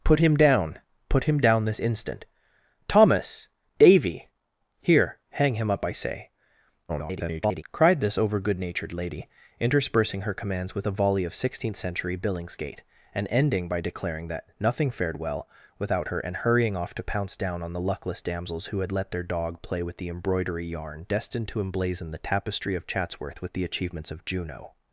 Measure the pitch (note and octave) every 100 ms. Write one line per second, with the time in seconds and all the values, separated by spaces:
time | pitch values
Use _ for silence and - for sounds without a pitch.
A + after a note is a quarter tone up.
0 | - D#3 D#3+ D3+ D3+ A#2+ D#2+ - _ _
1 | _ C3+ - D3 A#2+ A2+ A2 G#2+ A#2+ A2
2 | - - - _ _ _ _ _ - G#3
3 | G#3 G2+ - - - _ _ _ D#3+ F#3+
4 | G#2+ D#2+ - _ _ _ _ _ - D#3+
5 | F2+ - _ - C#3+ A2 G#2+ G2+ F2 -
6 | - - - _ _ _ _ _ - D2+
7 | D#2 F2+ E2 D#2+ G#2+ E2 - - E3 E3+
8 | G#2+ F#2 G#2+ G#2 G2 F#2 F2+ E2+ E2 F2
9 | F2+ D2 - _ - _ A#2+ D3 - -
10 | G#2+ G2 G2+ F#2+ G2+ F#2 F#2 G#2 G2+ G2+
11 | G2+ G2 E2+ - C3+ - A2+ - F#2 F2
12 | F2 F2+ G#2 F2+ F2 - D2+ - _ _
13 | _ - G#2 A#2 D3 G2 F2 F2 E2+ -
14 | F2+ D#2+ E2 D#2+ - _ A2 - C#3+ -
15 | E2+ D#2 D#2+ D2 - - - _ G2+ F#2
16 | - F2 - F2+ A#2 A#2+ A2+ F#2+ E2+ -
17 | - G#2 G2 - F#2+ F2 E2+ F2 F#2+ F#2
18 | F#2+ E2+ - F2 E2+ E2 - G2+ F#2 G2
19 | F#2+ F2+ F2 F2 E2 E2+ - F2+ F2 -
20 | F2+ F2 F#2+ F#2 F2+ E2+ E2+ E2 D#2 D#2
21 | F2 G2+ - A#2 A2 A2+ F#2+ F#2 F#2 F2
22 | E2 D#2 - G2 - - A2 F2+ - G2
23 | F2 - C#2+ - F2+ F#2+ F2+ - F2+ F2
24 | - D#2+ - F#2 E2 C2+ - _ _